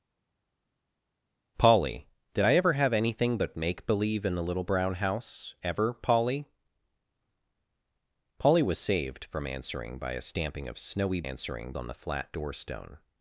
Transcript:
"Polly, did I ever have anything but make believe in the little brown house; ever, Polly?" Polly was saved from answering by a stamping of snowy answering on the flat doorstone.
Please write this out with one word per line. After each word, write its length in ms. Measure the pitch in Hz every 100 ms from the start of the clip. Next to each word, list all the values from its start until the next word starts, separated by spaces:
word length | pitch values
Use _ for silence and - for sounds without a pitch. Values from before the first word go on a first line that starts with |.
| _ _ _ _ _ _ _ _ _ _ _ _ _ _ _ -
"Polly, 500 | 113 110 71 55 - _ _
did 100 | -
I 120 | 101 156
ever 180 | 175
have 180 | 143 139
anything 460 | 110 113 110 120 117
but 180 | 87 -
make 300 | 82 90 -
believe 400 | 101 107 107 98
in 100 | 90
the 80 |
little 200 | 85 87
brown 320 | 92 95 92 90
house; 600 | 98 104 - - - -
ever, 300 | 87 85 110
Polly?" 520 | 120 - 117 120 139 147 _ _ _ _ _ _ _ _ _ _ _ _ _ _ _ _ _ _ _
Polly 240 | 143 170
was 160 | 113 82
saved 460 | - 95 67 -
from 240 | - 78 69
answering 500 | 65 - 67 58 65
by 140 | 64
a 100 | 64
stamping 460 | - 90 78 - 64
of 100 | -
snowy 440 | - 101 98 92
answering 500 | 67 65 - 60 60
on 120 | 69 60
the 80 |
flat 380 | 62 - 71 -
doorstone. 680 | 80 76 67 - 57 50 - _ _